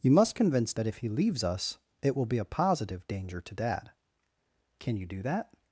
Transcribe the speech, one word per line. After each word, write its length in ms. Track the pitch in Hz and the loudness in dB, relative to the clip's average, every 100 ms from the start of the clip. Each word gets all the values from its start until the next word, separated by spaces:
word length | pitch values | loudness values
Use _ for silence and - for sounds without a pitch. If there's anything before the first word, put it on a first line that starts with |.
You 100 | 131 | 8
must 240 | 160 220 | 6 6
convince 380 | - 196 131 113 | 2 2 2 0
That 120 | - 110 | -2 -4
if 100 | - | -4
he 120 | 120 | -4
leaves 340 | 110 214 143 | 0 0 0
us 340 | 87 92 - - _ _ | -2 -2 -6 -10 _ _
it 140 | 139 | -2
will 100 | 135 | 0
be 140 | 113 120 | 0 -2
a 60 | |
positive 600 | 98 - 185 165 101 92 - | -2 0 2 2 -2 -8 -6
danger 320 | 98 92 90 | -8 -6 -8
to 160 | - | -10
Dad. 360 | 101 117 104 - _ _ _ _ _ _ _ _ _ | -4 -2 -2 -8 _ _ _ _ _ _ _ _ _
Can 180 | - 107 | -4 -4
you 80 | |
do 160 | 90 95 | -4 -6
that?" 320 | 120 156 - _ _ | -4 -4 -6 _ _